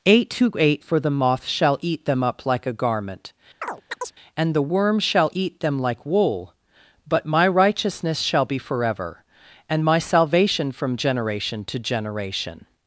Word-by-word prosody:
Eight 220 Hz, +4 st, +7 dB
to 245 Hz, -2 st, +2 dB
eight 150 Hz, -2 st, +3 dB
For 160 Hz, -2 st, 0 dB
the 150 Hz, -, -1 dB
moth 130 Hz, -2 st, +1 dB
shall 145 Hz, -5 st, +2 dB
eat 165 Hz, -3 st, -4 dB
them 130 Hz, -3 st, 0 dB
up 125 Hz, +2 st, -3 dB
like 125 Hz, 0 st, -1 dB
a 130 Hz, -, -2 dB
garment, 110 Hz, -5 st, -4 dB, 1.0 s
and 160 Hz, 0 st, 0 dB
the 150 Hz, -, +3 dB
worm 200 Hz, +7 st, +1 dB
shall 160 Hz, -5 st, +3 dB
eat 180 Hz, -2 st, -4 dB
them 145 Hz, -4 st, -1 dB
like 125 Hz, 0 st, -3 dB
wool. 145 Hz, -, 0 dB, 0.5 s
But 160 Hz, 0 st, 0 dB
my 160 Hz, +4 st, +4 dB
righteousness 185 Hz, -4 st, +1 dB
shall 140 Hz, -5 st, +2 dB
be 135 Hz, -1 st, -4 dB
forever, 115 Hz, -, -4 dB, 0.4 s
and 155 Hz, 0 st, 0 dB
my 160 Hz, +1 st, +4 dB
salvation 165 Hz, -1 st, +3 dB
from 130 Hz, 0 st, -4 dB
generation 110 Hz, -4 st, -2 dB
to 120 Hz, +4 st, -6 dB
generation. 105 Hz, -4 st, -5 dB
145 Hz, 160 wpm, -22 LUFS, 120-165 Hz, 1.0 s, Eight